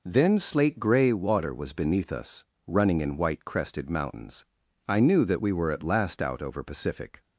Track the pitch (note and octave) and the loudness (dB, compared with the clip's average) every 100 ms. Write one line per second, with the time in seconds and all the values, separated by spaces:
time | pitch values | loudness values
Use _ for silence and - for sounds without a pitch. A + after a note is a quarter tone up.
0 | F2+ A#2 F3 G#3 - D3 D3 G#2+ G#2+ B2 | 2 2 4 2 2 2 2 2 2 4
1 | C3 G#2+ G2 G#2+ D#2+ B1+ C#2 D#2 D#2 F#2+ | 4 2 2 0 0 -6 -8 -2 0 0
2 | - B1+ - - _ _ - F#2 G2+ E2 | 0 -8 -8 -16 _ _ -2 2 2 2
3 | D2 C#2+ E2 D#2 - - D2 - C2+ D#2+ | 0 -2 -2 -2 -4 -6 -4 -8 -4 -4
4 | C#2+ A1+ G#1 - _ _ _ _ - G#2 | -4 -8 -16 -18 _ _ _ _ -2 4
5 | C3+ F#3+ G2 F2 G#2 F2+ D#2+ C#2+ D#2 G#2+ | 4 4 4 0 0 0 -2 -2 0 0
6 | F#2+ - C#2+ C2 C#2+ C#2 C#2+ D2+ F#2 - | 0 -4 -6 -4 -8 -8 -10 -6 -6 -6
7 | - - _ | -14 -16 _